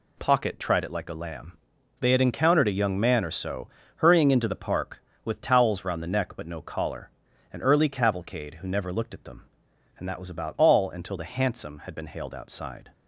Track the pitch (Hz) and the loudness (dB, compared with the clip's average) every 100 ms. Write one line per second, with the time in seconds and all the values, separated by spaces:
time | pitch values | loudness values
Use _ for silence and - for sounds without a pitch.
0 | _ _ - 135 98 - - 95 85 85 | _ _ 2 2 2 -6 0 0 0 -6
1 | 82 80 85 67 85 - _ _ _ _ | -6 -8 -6 -8 -14 -20 _ _ _ _
2 | 123 127 127 - 160 175 113 98 101 95 | 2 4 4 4 4 4 4 2 0 2
3 | 117 123 85 - 80 67 64 _ _ _ | 2 2 0 -4 -6 -8 -10 _ _ _
4 | 160 175 143 131 110 95 - 87 - - | 4 6 6 4 2 -2 -2 -2 -2 -12
5 | _ _ 113 107 - 127 117 98 92 82 | _ _ -8 -6 2 4 4 0 -2 -4
6 | 82 101 92 - 80 82 - - 85 64 | 0 -2 -2 -8 -8 -10 -8 -4 -4 -4
7 | - _ _ _ _ 95 131 147 151 131 | -12 _ _ _ _ -2 2 4 2 2
8 | 117 90 85 80 73 78 92 98 90 92 | 2 2 -8 -10 -10 -8 -4 -2 -2 -4
9 | 113 - - 60 - _ _ _ _ - | -4 -10 -14 -16 -20 _ _ _ _ -10
10 | 92 87 90 82 80 - 160 120 95 90 | -8 -6 -8 -6 -6 4 6 6 2 -6
11 | - 90 82 - 131 123 76 73 - 78 | -8 -8 -6 -2 -2 -2 -10 -10 -10 -10
12 | 80 82 67 67 - - 71 55 - _ | -10 -8 -8 -8 -10 -8 -8 -10 -18 _